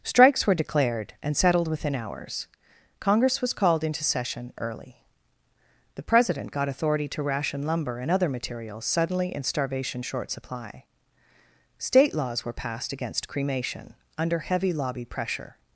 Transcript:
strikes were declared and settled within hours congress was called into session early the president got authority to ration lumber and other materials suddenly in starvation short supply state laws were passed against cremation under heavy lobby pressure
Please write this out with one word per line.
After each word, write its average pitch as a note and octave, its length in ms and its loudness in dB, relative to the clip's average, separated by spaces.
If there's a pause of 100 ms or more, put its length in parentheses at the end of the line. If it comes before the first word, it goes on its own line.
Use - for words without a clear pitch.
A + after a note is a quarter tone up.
strikes - 440 8
were G3 80 6
declared B2 640 0
and D3+ 160 -2
settled F3 300 4
within D#3 260 -2
hours G2+ 540 -8 (520)
congress A3+ 400 4
was B3 140 -2
called E3 300 4
into D#3 200 -2
session B2 540 -4
early A#2 420 -8 (960)
the - 60 -8
president E3+ 500 2
got C#3+ 180 0
authority D3+ 400 0
to - 140 -4
ration C#3+ 440 -2
lumber D3 320 -2
and B2+ 100 -4
other F3+ 200 2
materials A2+ 560 -6
suddenly F3+ 500 0
in C#3 80 -4
starvation C3+ 580 -2
short - 300 -6
supply B2 540 -10 (920)
state - 380 4
laws B2 280 -2
were A#2+ 100 -6
passed - 380 -6
against B2+ 360 -6
cremation C3+ 680 -4 (240)
under E3 220 0
heavy F3+ 340 0
lobby B2+ 320 -2
pressure - 520 -8 (180)